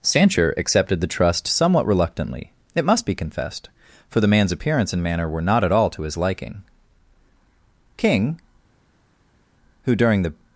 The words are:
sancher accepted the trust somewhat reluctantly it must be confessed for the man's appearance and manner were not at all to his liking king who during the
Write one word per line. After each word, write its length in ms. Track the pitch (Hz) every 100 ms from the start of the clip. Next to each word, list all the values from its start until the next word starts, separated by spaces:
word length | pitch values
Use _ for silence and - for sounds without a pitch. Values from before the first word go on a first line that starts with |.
sancher 520 | - 147 190 - 82 -
accepted 460 | 87 101 92 90
the 60 | 85
trust 380 | - 87 87 -
somewhat 400 | - 170 175 -
reluctantly 640 | 95 82 - 65 62 - _ _ 170
it 80 |
must 200 | 160 233
be 120 | - 95
confessed 520 | 78 - 67 - - _ _ - _
for 140 | 117
the 60 | 104
man's 240 | 104 95
appearance 420 | 85 156 151 95
and 80 | 90
manner 260 | 87 85 82
were 140 | 80
not 220 | 85 117
at 80 | 90
all 180 | 104 98
to 140 | -
his 120 | 78 80
liking 460 | 92 95 - 104 - _ _ _ _ _ _ _ _ _ _ _ _ -
king 400 | 220 110 120 165 _ _ _ _ _ _ _ _ _ _ _ _ _ _
who 120 | - 113
during 260 | 117 104
the 120 | 87 76 _